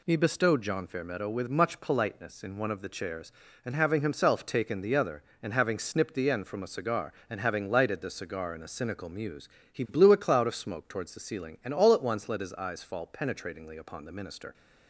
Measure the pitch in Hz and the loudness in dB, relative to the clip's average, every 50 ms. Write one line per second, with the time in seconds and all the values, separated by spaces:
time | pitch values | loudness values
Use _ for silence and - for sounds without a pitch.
0 | _ - 170 151 170 156 - - 185 180 160 127 101 101 98 95 92 - - 90 | _ 2 4 4 4 2 4 4 4 4 4 4 2 -2 -2 -2 -4 -6 -6 -8
1 | 85 87 87 90 104 104 110 120 123 120 135 156 170 165 - - - - 147 123 | -6 -6 -6 -4 -4 -2 -2 -2 -2 0 4 4 4 4 2 -10 -2 0 2 2
2 | 110 101 - - 85 82 - - - 98 98 101 107 107 107 95 101 92 - - | 2 0 -2 -8 -16 -16 -14 -12 -10 -10 -6 -4 -2 -2 -2 -4 -6 -10 -8 -6
3 | 101 90 82 80 80 - _ - - - - - _ 123 127 151 160 147 156 151 | -6 -6 -6 -8 -10 -16 _ -20 -20 -20 -20 -12 _ -6 0 0 2 2 2 2
4 | 139 151 143 - 190 156 120 - - - - 120 110 - 107 95 92 107 131 143 | 2 0 0 4 4 4 4 4 0 -2 0 0 0 0 -4 -4 -2 0 2 2
5 | 123 87 76 73 _ _ - _ - 107 107 131 120 110 110 107 - - - 160 | 0 0 -4 -10 _ _ -20 _ -8 -2 2 2 2 2 0 -4 -6 -2 0 0
6 | 156 - - 135 127 143 131 107 92 - - 101 95 - - - 90 113 117 107 | 0 2 0 0 0 0 0 0 -4 -6 -8 -8 -8 -8 -8 -6 -4 -2 -2 -2
7 | 80 69 _ - - _ 113 98 113 120 104 107 101 98 113 127 135 120 98 85 | -4 -6 _ -20 -12 _ -8 -2 0 0 0 0 -2 2 4 4 4 4 0 -4
8 | - 90 - - 98 85 101 95 90 87 85 80 82 78 - - 131 113 98 - | -4 -10 -8 -10 -10 -8 -6 -6 -4 -6 -6 -8 -10 -12 -6 -6 -4 -4 -4 -6
9 | 90 85 82 101 113 98 78 71 - - - - - _ _ - 127 - 127 147 | -8 -10 -8 -8 -8 -8 -8 -12 -16 -18 -20 -20 -20 _ _ -8 -8 -4 6 8
10 | 185 202 208 202 - - 147 123 117 117 - - - 104 92 78 - _ - 98 | 10 10 10 8 6 4 4 4 4 2 -2 -4 -8 -6 -8 -8 -10 _ -8 -8
11 | 87 - - - - - 120 98 85 80 80 _ - 123 143 165 196 226 226 190 | -8 -8 -10 -14 -10 -8 -8 -8 -8 -10 -12 _ -8 -6 2 6 8 8 8 6
12 | 139 120 110 101 - - 113 98 98 87 - - 95 90 87 85 - - 95 87 | 4 0 -2 -2 -2 -4 -4 -4 -4 -6 -6 -6 -6 -6 -6 -8 -10 -8 -6 -8
13 | 82 - - - 151 131 101 - - 90 78 78 80 78 78 78 78 - - 80 | -8 -8 -6 -4 -4 -4 -4 -4 -8 -10 -10 -10 -12 -12 -12 -14 -12 -12 -12 -12
14 | 73 80 85 101 98 80 - - - 73 - _ _ _ _ _ _ | -12 -10 -10 -8 -10 -10 -10 -12 -14 -16 -16 _ _ _ _ _ _